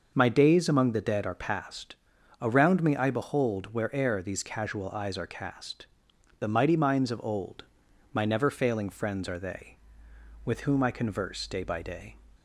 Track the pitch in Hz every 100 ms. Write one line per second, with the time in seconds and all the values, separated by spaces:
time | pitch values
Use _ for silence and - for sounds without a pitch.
0 | _ 135 123 120 147 175 170 143 127 110
1 | 98 104 101 - - 98 - - - -
2 | _ _ _ _ 120 127 156 185 160 139
3 | 135 123 - 147 127 98 98 113 110 139
4 | 135 101 90 98 - - 107 107 95 107
5 | 101 92 85 - 92 - - - - _
6 | _ _ _ _ 110 110 147 165 139 135
7 | 127 113 113 104 90 - - _ _ _
8 | _ 110 107 110 139 - 127 113 101 -
9 | 107 98 92 90 92 - - - - -
10 | - - - - - 117 - 139 123 -
11 | 117 101 92 - - 95 90 85 85 87
12 | 104 - - -